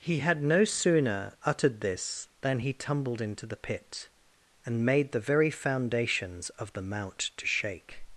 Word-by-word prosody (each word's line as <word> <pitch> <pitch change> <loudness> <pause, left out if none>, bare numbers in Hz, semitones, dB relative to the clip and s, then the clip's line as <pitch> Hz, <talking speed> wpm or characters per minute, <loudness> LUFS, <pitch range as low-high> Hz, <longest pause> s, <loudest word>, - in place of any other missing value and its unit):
He 170 -1 0
had 155 +2 +2
no 165 +8 +6
sooner 155 - +2
uttered 145 -6 +2
this, 90 - -3
than 135 -2 0
he 135 +4 -1
tumbled 135 -3 -3
into 110 0 -6
the 110 - -8
pit, - - -8 0.5
and 115 0 -1
made 135 +2 +4
the 120 -5 -3
very 155 +2 +5
foundations 120 - -1
of 110 -4 -11
the 100 - -7
Mount 100 -1 -4
to - - -8
shake. - - -2
130 Hz, 160 wpm, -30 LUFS, 110-145 Hz, 0.5 s, no